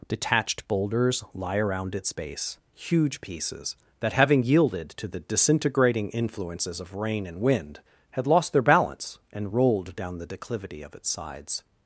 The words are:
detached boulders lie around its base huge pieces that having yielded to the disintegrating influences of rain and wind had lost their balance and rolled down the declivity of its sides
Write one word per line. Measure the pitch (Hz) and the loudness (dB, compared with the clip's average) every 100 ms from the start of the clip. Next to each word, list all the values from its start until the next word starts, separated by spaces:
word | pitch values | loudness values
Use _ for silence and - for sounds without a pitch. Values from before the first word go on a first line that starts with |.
| - | -4
detached | 110 - 113 - - - | -4 2 2 2 -6 -2
boulders | 98 101 113 127 127 - | -2 0 2 2 0 -6
lie | 92 92 101 | -8 -2 0
around | 107 95 95 | 2 0 -2
its | 98 - | -4 -6
base | - 76 67 - - _ | -8 -8 -8 -10 -12 _
huge | - - 170 151 - | -18 0 2 2 -2
pieces | - 82 - 69 71 - _ _ | -10 -8 -8 -8 -10 -12 _ _
that | 113 | -2
having | 135 135 143 | 4 6 6
yielded | 120 151 143 90 78 | 6 4 4 0 -8
to | - 98 | -10 -8
the | 90 | -8
disintegrating | - 107 - 156 143 131 127 113 101 | -4 0 4 4 2 4 4 2 -2
influences | 117 113 107 87 82 92 85 | -2 -4 -4 -8 -6 -6 -8
of | 90 | -10
rain | 98 110 107 92 | -6 -4 -4 -4
and | 85 | 0
wind | 120 120 76 73 _ _ _ | 2 2 -2 -16 _ _ _
had | - 135 | -6 2
lost | 170 - | 2 4
their | 147 | 2
balance | 123 165 90 67 - - _ | 6 4 4 -6 -14 -14 _
and | 104 104 | -8 -2
rolled | 113 127 104 90 90 | 2 4 2 -2 -6
down | 90 87 | -6 -6
the | 82 | -8
declivity | 95 - 113 98 78 | -10 -6 -6 -6 -12
of | 73 | -12
its | - - | -10 -8
sides | - 78 69 76 - _ _ | -6 -8 -10 -10 -12 _ _